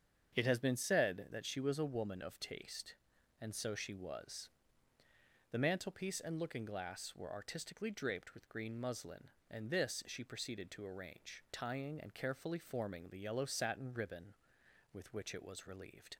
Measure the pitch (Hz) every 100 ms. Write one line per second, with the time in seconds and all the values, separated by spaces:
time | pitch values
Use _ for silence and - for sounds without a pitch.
0 | _ _ _ - 120 120 135 123 - 185
1 | 110 92 - 110 - 139 135 139 151 120
2 | 104 92 87 - - - - - - -
3 | _ _ _ _ 113 101 113 104 - 98
4 | 87 64 - - - _ _ _ _ _
5 | - - - - _ 117 143 185 202 -
6 | 190 190 165 160 160 127 107 101 90 95
7 | - - 90 104 - 165 - - 220 202
8 | 127 92 - - - 110 110 117 127 117
9 | 85 - - - _ 113 110 175 135 -
10 | - - 120 117 - 107 90 - 98 95
11 | 90 - - - - - 120 131 139 151
12 | 107 - 131 135 165 170 - 127 104 87
13 | 90 92 104 120 139 - 113 110 127 120
14 | 104 87 95 - _ - - - _ 101
15 | - 107 - - 98 95 - 95 95 -
16 | -